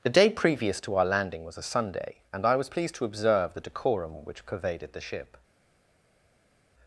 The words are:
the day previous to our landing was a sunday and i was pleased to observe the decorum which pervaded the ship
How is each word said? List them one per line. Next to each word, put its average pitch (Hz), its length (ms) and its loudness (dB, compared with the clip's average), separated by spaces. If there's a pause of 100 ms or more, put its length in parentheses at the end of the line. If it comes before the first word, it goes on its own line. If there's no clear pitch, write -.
the 123 60 2
day 196 220 8
previous 131 500 2
to 104 140 -4
our 92 100 6
landing 92 400 0
was 82 140 -12
a - 40 -12
sunday - 520 -4 (180)
and 98 100 -4
i 120 120 4
was 135 140 -2
pleased 170 300 -4
to 127 100 -2
observe 104 500 2
the 85 60 -8
decorum 85 640 -4
which - 200 -14
pervaded 87 480 -6
the 87 80 -10
ship - 360 -12 (1500)